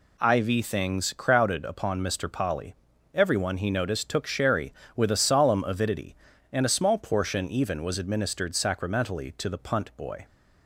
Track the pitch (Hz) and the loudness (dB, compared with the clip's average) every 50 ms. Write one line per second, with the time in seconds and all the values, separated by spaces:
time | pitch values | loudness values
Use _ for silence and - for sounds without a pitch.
0 | _ _ _ _ 120 117 120 123 107 113 120 120 110 - - 101 95 92 95 95 | _ _ _ _ 4 4 4 4 4 2 0 0 0 0 -2 0 0 0 0 -2
1 | 92 - - - - - 127 120 117 101 90 78 76 - - - - 101 95 92 | -2 -4 -6 -4 2 4 6 6 6 4 0 -2 -4 -8 -8 -4 -4 -4 -2 -2
2 | 92 90 - - - 92 - - 95 90 80 69 - 95 - _ _ _ _ _ | -2 -4 -4 -4 -6 -8 -4 -2 -2 -2 -2 -4 -6 -12 -16 _ _ _ _ _
3 | _ _ - 156 202 190 139 101 92 92 95 92 101 101 95 95 90 87 107 110 | _ _ 0 2 2 4 4 0 2 0 -2 0 0 0 0 0 0 0 -2 -4
4 | - - - 151 - - - - 139 135 120 85 71 - - - - - _ - | -4 -2 -4 -4 -2 -2 -2 0 2 2 2 2 -2 -6 -12 -20 -20 -12 _ 0
5 | 117 101 107 - - - 131 139 151 131 107 98 - 92 95 90 110 107 104 - | 2 2 2 0 2 4 4 6 6 6 4 2 0 -2 -2 0 0 0 -2 -4
6 | - - - _ - - _ _ _ _ - 131 131 123 - - 185 196 226 220 | -8 -14 -18 _ -20 -20 _ _ _ _ -2 0 0 2 0 2 2 2 2 0
7 | - - 113 104 95 - - 101 92 76 92 127 135 104 85 76 80 92 90 95 | 0 0 0 0 2 0 -2 -4 -4 -2 -2 -2 0 0 -2 -4 -2 -4 -4 -4
8 | 90 92 104 107 104 87 - - 95 85 80 - - 104 92 - - 87 101 120 | -2 -2 -2 -2 -2 -4 -4 -4 -4 -4 -2 -2 0 0 -2 -2 -4 -2 -2 -2
9 | 123 104 95 78 67 65 - - - 101 92 - _ - 120 107 95 - _ - | -2 -2 -4 -8 -8 -10 -10 -6 -6 -6 -6 -6 _ -2 -2 -2 -2 -4 _ -10
10 | 73 62 50 - - _ _ _ _ _ _ _ _ | -8 -8 -8 -10 -12 _ _ _ _ _ _ _ _